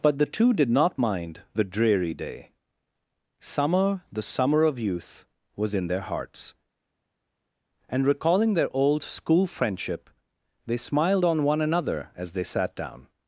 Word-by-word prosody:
But 150 -2 +4
the 150 - +4
two 235 +9 +3
did 145 - +3
not 140 +6 +3
mind 90 -10 -2
the 110 +1 +2
dreary 95 -4 +1
day. - - -10 0.9
Summer 185 +6 +1
the 110 - -4
summer 145 +7 +2
of 155 -5 +3
youth 95 -7 -5 0.3
was 105 0 -2
in 95 -3 -1
their 90 +2 -1
hearts, - - -5 1.3
and, 130 +1 0
recalling 170 +10 +3
their 170 - +2
old 140 +3 +2
school 175 +4 +2
friendship, 105 - -4 0.6
they 120 0 -1
smiled 160 +10 +1
on 165 -3 +3
one 150 +2 +2
another 155 - -1
as 90 -1 -8
they 90 -1 -2
sat - - -2
down. - - -10
140 Hz, 150 wpm, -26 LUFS, 105-160 Hz, 1.3 s, But